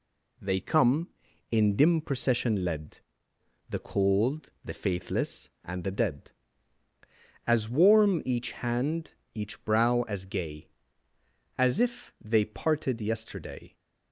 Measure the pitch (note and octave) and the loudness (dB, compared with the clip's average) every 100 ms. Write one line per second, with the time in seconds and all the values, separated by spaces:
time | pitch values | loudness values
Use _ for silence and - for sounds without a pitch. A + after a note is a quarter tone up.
0 | _ _ _ _ G2 F#2+ - D#3+ B2 D3 | _ _ _ _ -2 -2 2 4 4 2
1 | E3+ _ _ _ _ A2+ G#2+ G2+ D#3+ E3 | -4 _ _ _ _ 2 2 4 4 2
2 | - C#3 - B2 A#2+ G#2 F2 D#2 D2+ - | -2 -2 0 0 0 0 0 -4 -8 -16
3 | _ _ _ _ _ _ _ G2+ - G#2 | _ _ _ _ _ _ _ -8 -4 0
4 | G2 G2 A#2+ D3+ - _ - - F#2+ F2+ | 2 2 2 -2 -12 _ -12 -4 -2 -2
5 | - G2 D3+ - - _ - F#2 F#2 G2+ | -2 -2 -2 -6 -10 _ -8 -4 -4 -2
6 | G#2+ C#2+ - _ _ _ _ _ _ _ | -2 -4 -18 _ _ _ _ _ _ _
7 | _ _ _ _ - A#2+ A2 B2+ F#3+ G#3+ | _ _ _ _ 0 0 2 4 6 6
8 | G#3 F#3 B2+ A#2+ - - A#2+ A#2+ C#3 E3 | 4 0 0 -2 -4 -6 -2 0 0 -4
9 | D#3+ _ _ A2 G#2 - - A2 A#2 A#2+ | -8 _ _ -8 -6 -6 0 2 2 2
10 | A#2+ G2+ F#2+ G2+ E2 D2+ - _ _ _ | 0 -6 -4 -4 -4 -8 -14 _ _ _
11 | _ _ _ _ _ - B2+ C#3+ A#3+ - | _ _ _ _ _ -2 0 2 -2 -2
12 | - _ G#2+ A2 G#2 - D#3+ D3+ - A2+ | -18 _ 0 2 2 -2 -2 0 -2 -2
13 | G#2+ A2+ - F#2+ D2 C#2 - _ _ _ | -2 -2 -4 -10 -10 -12 -14 _ _ _
14 | _ | _